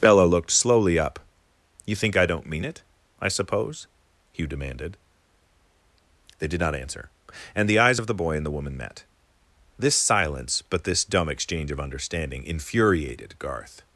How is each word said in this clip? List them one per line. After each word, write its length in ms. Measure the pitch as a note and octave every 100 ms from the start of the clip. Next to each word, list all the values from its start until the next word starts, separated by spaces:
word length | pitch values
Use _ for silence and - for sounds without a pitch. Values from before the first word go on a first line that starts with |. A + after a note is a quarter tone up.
Bella 240 | A2 G2+
looked 260 | F2 F2 -
slowly 460 | - A#2+ A#2 G2 E2
up. 220 | C#2+ - - _ _ _ _ _
"You 100 | -
think 220 | G#2 A2 F#2+
I 80 |
don't 220 | F2+ E2 -
mean 180 | D#2
it, 180 | C3+ - _ _ _ _
I 80 | G2
suppose?" 600 | - G2 G#2 A2+ D#3 - _ _ _ _
Hugh 160 | - D#2
demanded. 500 | D2+ C#2 B1 D#2 G2 _ _ _ _ _ _ _ _ _ _ _ _ - _
They 80 | D#2+
did 140 | E2
not 160 | E2
answer, 360 | D2 C2 - - _ - - -
and 160 | - G#2
the 100 | G#2+
eyes 200 | A#2+ A#2+
of 80 |
the 80 | A2
boy 240 | G2+ E2 D#2
and 80 |
the 60 | D2+
woman 260 | D2 C#2+ C2+
met. 280 | G#1+ - _ _ _ _ _ _ _ -
This 160 | C3
silence 680 | - - G#2+ D#2+ C#2 B1 -
but 240 | - F2+
this 180 | G2 F2
dumb 260 | - F#2+ D#2+
exchange 420 | C#2+ - E2+ D2
of 80 | C#2
understanding 640 | C#2 C2+ - E2+ D2 C2
infuriated 960 | - D#2+ - A#2 G#2+ F2 C#2 A1+ - -
Garth. 420 | C#2+ A#1+ - - _